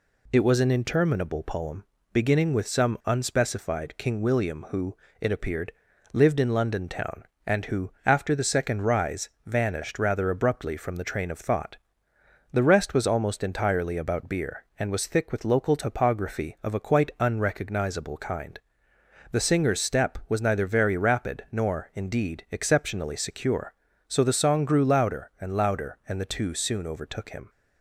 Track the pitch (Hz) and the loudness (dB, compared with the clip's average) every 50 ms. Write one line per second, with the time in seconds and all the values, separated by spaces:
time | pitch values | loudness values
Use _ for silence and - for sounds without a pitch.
0 | _ _ _ _ _ - - 123 104 123 123 123 131 127 127 123 120 - - 160 | _ _ _ _ _ 2 2 4 6 6 4 4 4 2 2 0 0 0 0 2
1 | 175 170 135 92 90 80 78 78 - - - 87 82 78 78 95 - _ _ _ | 2 2 2 0 -2 -4 -4 -6 -6 -6 -6 -6 -6 -6 -8 -10 -14 _ _ _
2 | _ _ _ 120 117 131 143 156 160 165 143 110 98 - - 131 123 120 113 - | _ _ _ 0 4 4 4 4 4 2 0 0 -2 0 0 2 2 2 0 -2
3 | _ 107 120 123 127 - _ 127 120 - - - - - 82 80 80 76 - - | _ -2 -2 0 -2 0 _ 0 0 0 -2 -6 -4 -4 -4 -4 -6 -10 -12 -6
4 | - 123 117 104 107 120 131 127 104 85 78 78 - - - 95 90 92 - _ | -4 -4 -2 0 0 2 2 2 0 -2 -4 -8 -8 -6 -4 -4 -4 -4 -6 _
5 | _ _ _ _ - 107 101 - - 92 85 80 87 - _ _ _ _ _ _ | _ _ _ _ -2 -2 -2 -2 -2 -4 -4 -4 -6 -8 _ _ _ _ _ _
6 | _ _ - 113 139 156 147 139 131 120 117 113 117 113 107 98 90 87 - - | _ _ 4 4 4 6 6 2 0 2 2 0 0 0 -2 -4 -6 -6 -8 -8
7 | - - - - - _ _ _ _ - 107 104 104 - 110 98 92 95 _ _ | -6 -8 -8 -12 -18 _ _ _ _ -2 -2 -2 -2 -4 -4 -4 -4 -6 _ _
8 | _ 127 139 143 - - 151 139 131 - - 135 - - 117 104 98 110 120 107 | _ 2 2 4 2 0 0 0 0 0 0 0 0 0 -4 0 2 2 2 2
9 | 87 73 78 92 - - _ _ _ 113 110 120 117 110 87 78 78 - - - | 0 -2 -4 -8 -10 -12 _ _ _ -2 0 0 0 0 -2 -4 -6 -8 -4 0
10 | 107 104 101 101 95 92 92 92 123 123 123 - - 78 78 78 - - 90 87 | 0 2 2 2 2 0 0 2 2 0 0 0 -6 -6 -6 -6 -6 -8 -6 -6
11 | 90 - - 107 92 87 82 - - - 95 82 73 - - - _ _ _ _ | -6 -4 -4 -4 -4 -4 -6 -6 -2 -2 -2 -2 -2 -10 -16 -20 _ _ _ _
12 | _ _ _ _ _ _ _ _ _ _ - 123 123 147 185 202 185 - - 135 | _ _ _ _ _ _ _ _ _ _ 0 4 6 8 6 6 4 2 0 2
13 | 117 98 113 117 110 104 - - - 95 90 - 113 101 95 90 87 85 87 85 | 2 4 2 2 2 -2 -2 -2 -6 -6 -2 0 0 2 2 2 0 0 -2 -2
14 | 80 80 87 82 - 90 98 92 80 - - - _ _ _ - 107 101 98 98 | -2 -2 -2 -4 -4 -4 -4 -4 -4 -6 -8 -12 _ _ _ -6 -4 -2 -2 -4
15 | - - - 160 - - - - - 110 120 131 - - 151 - - 110 - - | -4 0 0 0 0 0 -8 -4 0 2 2 2 4 0 0 0 0 -6 0 2
16 | 127 120 120 104 98 - - - 80 80 - _ - 110 107 104 - - 147 147 | 2 2 2 0 -4 -6 -4 -6 -6 -6 -8 _ -6 -4 -4 -4 0 4 4 4
17 | 151 - - - 120 120 117 110 107 101 - - 98 90 104 104 98 98 85 85 | 4 2 0 -2 0 0 2 0 0 -2 -2 -4 -8 -4 -2 -2 -2 -2 -4 -6
18 | 76 71 73 - - - 92 80 71 - - - _ _ _ _ _ _ _ _ | -8 -8 -10 -10 -8 -8 -8 -8 -8 -12 -16 -20 _ _ _ _ _ _ _ _
19 | _ _ _ - - - - 117 - - 170 170 160 123 95 - - - - 131 | _ _ _ -20 -14 -4 -2 -2 2 2 2 4 4 2 2 0 -2 0 2 2
20 | 127 - _ - - _ 110 107 117 113 107 101 98 92 107 113 110 104 95 90 | 0 0 _ -10 -4 _ -2 0 2 2 2 2 0 2 2 2 4 4 2 2
21 | 95 113 123 120 - - 65 - - _ - 110 110 104 90 80 - - _ 101 | 2 2 2 2 0 -8 -8 -8 -12 _ -2 0 0 0 0 -2 -6 -8 _ -8
22 | 98 95 101 120 107 87 82 - - _ - - - - 156 139 - - - 95 | -6 -2 -2 -2 -2 -2 -6 -8 -10 _ -8 -6 0 2 2 2 2 -2 -6 -6
23 | 82 76 73 - - - - - - 131 113 - - - _ _ _ _ _ _ | -6 -6 -6 -6 -8 -8 -8 -4 -2 -2 -2 -2 -4 -10 _ _ _ _ _ _
24 | _ _ - - 131 127 127 - - 147 147 156 151 135 151 143 139 131 139 139 | _ _ 0 2 2 2 2 2 2 2 2 2 2 2 4 4 4 4 4 4
25 | 123 104 90 67 - - _ _ 95 92 95 101 104 101 98 82 76 67 - _ | 2 0 -2 -6 -10 -16 _ _ -6 -2 0 2 2 2 0 -2 -4 -8 -10 _
26 | _ - 98 95 95 - - - 110 92 80 - - - 120 101 87 82 78 - | _ -6 -4 -4 -4 -4 -4 -4 -4 -4 -2 -4 -4 -2 -4 -4 -4 -6 -6 -8
27 | 76 - - - - - - - - - _ _ _ _ _ _ | -8 -10 -10 -12 -10 -10 -14 -14 -14 -16 _ _ _ _ _ _